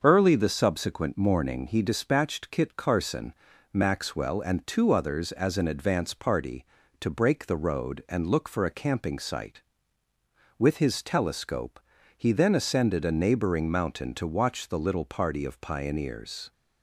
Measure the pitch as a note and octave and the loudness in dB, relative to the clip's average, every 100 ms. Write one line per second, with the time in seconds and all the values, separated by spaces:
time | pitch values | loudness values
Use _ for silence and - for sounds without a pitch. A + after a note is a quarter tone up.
0 | C#3+ F#3+ F#3+ C3+ G2 - G#2+ D#2+ F#2+ - | 8 6 6 6 4 2 2 2 -6 -2
1 | D2+ - G2+ F2+ C2 B1+ C2+ A2+ G2+ A2 | -4 0 2 2 0 -4 -2 0 0 -4
2 | - C#3 D3+ - - - D#3+ - - G#2+ | 0 0 0 -6 -6 -2 -2 -2 0 2
3 | - B1 A#1 - _ - _ G2+ G2 G2 | 0 -6 -8 -12 _ -20 _ 0 2 0
4 | - - C2+ F#2+ F2 F2+ - - A#3 G#2+ | -4 -4 -2 -2 -2 -2 -2 2 4 4
5 | D2+ D2 E2+ - F#2+ F#2 E2 D2 G2 F2+ | 2 -4 -6 -4 -2 0 -2 0 0 0
6 | E2+ - - F#2 C2 B1+ _ _ _ _ | -2 -6 -2 -2 -2 -12 _ _ _ _
7 | - D2 A#2 D3+ - E2+ D#2+ C#2+ B1 - | -8 0 0 0 -2 -2 0 -2 -4 -10
8 | - F2 E2+ D3 - - F2+ - D3 C3 | -6 -4 0 0 -2 -2 -2 -2 -4 -4
9 | E2+ C#2 - C2+ G#1+ - _ _ _ _ | -4 -6 -6 -8 -8 -16 _ _ _ _
10 | _ _ _ _ _ _ B2 - C#3+ - | _ _ _ _ _ _ 2 4 0 0
11 | - E3 F2+ - - B1+ A#1+ - _ _ | -2 0 0 -4 -6 -6 -6 -14 _ _
12 | _ _ A#2+ G2+ F#3+ - - C3 A#2+ F2 | _ _ 2 4 4 4 2 2 2 2
13 | E2 D#2+ F#2 B2 G#2 E2 D#2+ F2 E2 - | 0 2 2 2 2 0 0 0 -2 -4
14 | B1+ A#1+ E2+ E2+ B2 - - E2+ E2+ F2+ | -8 -6 -4 -2 -2 -4 -6 -2 -2 -2
15 | D2+ - F2 D2 C2+ - - D2+ C#2+ D2+ | -6 -4 -2 -2 -6 -8 -8 -6 -4 -4
16 | C#2 A1 A1 - - _ _ _ | -6 -8 -14 -14 -16 _ _ _